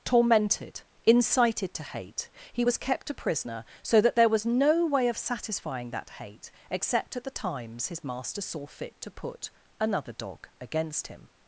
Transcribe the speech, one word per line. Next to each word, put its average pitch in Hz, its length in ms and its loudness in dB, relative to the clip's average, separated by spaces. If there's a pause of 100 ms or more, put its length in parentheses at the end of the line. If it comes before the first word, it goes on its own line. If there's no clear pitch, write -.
Tormented, 233 760 2 (240)
incited 233 680 4
to 151 100 -8
hate, 104 460 -8 (240)
he 240 120 0
was 240 140 2
kept - 340 -4
a 262 40 -4
prisoner 117 500 -4 (180)
so 220 180 6
that 226 140 4
there 233 140 8
was 214 160 2
no 294 420 4
way 269 200 2
of 233 100 0
satisfying 135 760 -6
that 120 280 -8
hate 107 320 -14 (200)
except - 460 -2
at 247 60 -8
the 269 80 -8
times 120 580 -6
his 165 140 -8
master 127 380 -6
saw 143 260 -8
fit - 340 -12
to 190 100 -12
put - 400 -10 (300)
another 196 320 0
dog - 360 -10 (120)
against 156 460 -4
him. - 220 -16 (180)